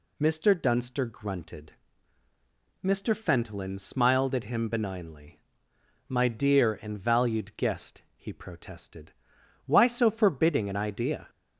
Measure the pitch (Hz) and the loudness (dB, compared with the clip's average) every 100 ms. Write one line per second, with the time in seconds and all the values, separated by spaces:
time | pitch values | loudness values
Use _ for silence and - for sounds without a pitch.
0 | _ _ 147 160 214 185 139 120 123 - | _ _ 0 2 2 4 2 0 -2 -4
1 | 123 - 101 95 82 80 76 _ _ _ | -4 -4 -6 -6 -6 -14 -14 _ _ _
2 | _ _ _ _ _ _ _ _ 185 196 | _ _ _ _ _ _ _ _ -2 0
3 | - 220 - 131 113 104 95 98 - 131 | 0 -2 2 0 0 -4 -6 -6 -6 0
4 | 123 131 135 127 104 117 113 110 104 92 | 2 4 0 -2 -4 -4 -2 -2 -2 -4
5 | 82 76 76 - _ _ _ _ _ _ | -10 -14 -18 -20 _ _ _ _ _ _
6 | _ 123 123 110 139 139 117 107 107 104 | _ 0 0 0 4 6 4 0 -6 -4
7 | 104 117 123 110 104 - 117 90 - - | 0 2 2 -2 -4 -2 -2 -2 -10 -18
8 | _ _ - - - 85 - 85 - 82 | _ _ -12 -10 -12 -14 -14 -14 -14 -16
9 | 76 _ _ _ _ _ - 160 240 - | -18 _ _ _ _ _ 2 4 4 4
10 | 233 220 208 135 165 143 101 101 107 107 | 2 4 2 4 2 2 -2 -2 -4 -2
11 | 123 - - _ _ | -4 -4 -10 _ _